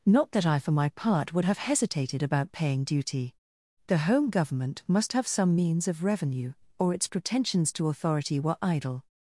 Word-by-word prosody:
Not 275 +9 +6
that 200 -7 +2
I 150 -2 +4
for 140 +3 -3
my 145 -1 +3
part 200 0 0
would 180 +1 +1
have 200 +2 +1
hesitated 155 - 0
about 140 0 -1
paying 135 -4 -1
duty. 135 -3 -3 0.5
The 185 - +3
home 245 - +3
Government 140 -8 -2
must 205 +7 +2
have 255 -1 0
some 185 -4 +3
means 170 +1 +1
of 175 -2 -3
revenue, 140 -11 -2 0.2
or 180 -1 +2
its 175 - 0
pretensions 190 - 0
to 165 - -2
authority 150 -1 -1
were 160 +3 -1
idle. 140 -7 -2
165 Hz, 180 wpm, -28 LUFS, 145-195 Hz, 0.5 s, Not